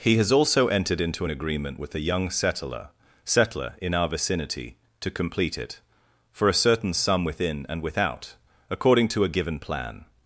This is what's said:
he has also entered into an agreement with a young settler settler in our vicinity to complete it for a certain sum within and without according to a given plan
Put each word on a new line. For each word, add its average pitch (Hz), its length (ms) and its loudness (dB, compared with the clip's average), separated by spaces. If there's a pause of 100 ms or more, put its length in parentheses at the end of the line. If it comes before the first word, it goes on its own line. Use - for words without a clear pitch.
he 113 160 4
has 110 140 4
also 139 360 4
entered 92 320 0
into 85 260 -2
an 85 60 -2
agreement 73 480 -4
with 71 160 -10
a 82 60 -4
young 87 300 -2
settler 65 640 -4 (340)
settler 73 560 0
in 87 120 -2
our 87 140 2
vicinity 73 720 -4 (240)
to 92 100 -4
complete 87 460 -2
it - 240 -10 (500)
for - 160 2
a 95 60 4
certain 113 400 2
sum 90 320 0
within 78 440 -2
and 82 140 -6
without 80 540 -4 (340)
according 120 400 4
to 104 160 2
a 92 40 0
given 80 300 -2
plan 60 480 -8 (180)